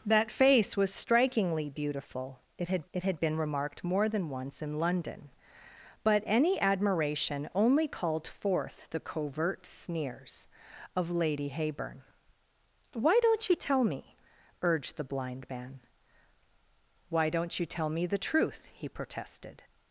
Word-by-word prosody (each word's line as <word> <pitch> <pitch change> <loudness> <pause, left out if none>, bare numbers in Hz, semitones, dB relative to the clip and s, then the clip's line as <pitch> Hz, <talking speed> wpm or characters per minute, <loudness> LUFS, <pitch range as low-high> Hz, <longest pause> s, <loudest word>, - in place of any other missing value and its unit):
That 220 +1 +4
face 265 -5 +6
was 195 -1 +2
strikingly 220 - +3
beautiful, 140 -2 -6 0.2
it 175 0 -4
had 185 -5 -1
it 180 0 -4
had 190 -5 -1
been 155 -1 +1
remarked 150 -1 -3
more 190 +5 +2
than 205 -7 -2
once 130 +3 -7
in 150 0 -4
London; 170 -3 -2 0.7
but 210 -1 +4
any 285 - +4
admiration 160 -7 +1
only 255 +11 +5
called 160 - -3
forth 195 -3 -3
the 160 - -4
covert 155 +4 -3
sneers 155 -8 -6 0.5
of 175 -2 0
Lady 155 -4 0
Heyburn. 155 +1 -5 0.9
"Why 315 - +5
don't 450 -2 +4
you 360 - +7
tell 270 -4 +2
me?" 220 - -3 0.5
urged 165 -6 +1
the 150 - -4
blind 130 -1 -6
man. 130 +1 -9 1.3
"Why 160 -1 +3
don't 170 +2 -1
you 175 - 0
tell 160 -1 -2
me 165 +3 -1
the 200 - 0
truth?" 315 +11 0
he - - -8
protested. - - -10
170 Hz, 140 wpm, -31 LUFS, 150-205 Hz, 1.3 s, you